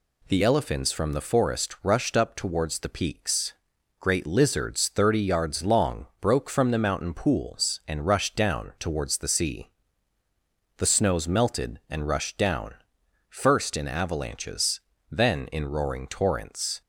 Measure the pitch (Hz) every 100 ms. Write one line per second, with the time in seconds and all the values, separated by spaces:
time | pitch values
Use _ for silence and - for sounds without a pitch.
0 | _ _ - 95 104 147 - 71 65 -
1 | 78 71 - 120 87 60 - - 95 113
2 | - 117 113 - 98 82 80 - 73 -
3 | 85 - - - - - _ _ _ _
4 | 95 92 - 101 143 - 58 60 - -
5 | 104 110 98 85 82 76 90 113 110 55
6 | - _ 92 135 - - 127 117 104 95
7 | 85 85 147 104 58 - - - - 76
8 | 78 101 - - 104 65 53 - 90 76
9 | 69 - - - 82 53 - _ _ _
10 | _ _ _ _ _ _ _ _ 90 -
11 | 104 87 82 98 120 - 62 58 _ 78
12 | 76 71 - - 101 71 53 - _ _
13 | _ _ _ - 131 139 - 80 71 76
14 | 90 80 64 - - - - - _ _
15 | _ 78 120 78 - 78 71 76 71 65
16 | 65 - 95 65 52 - - -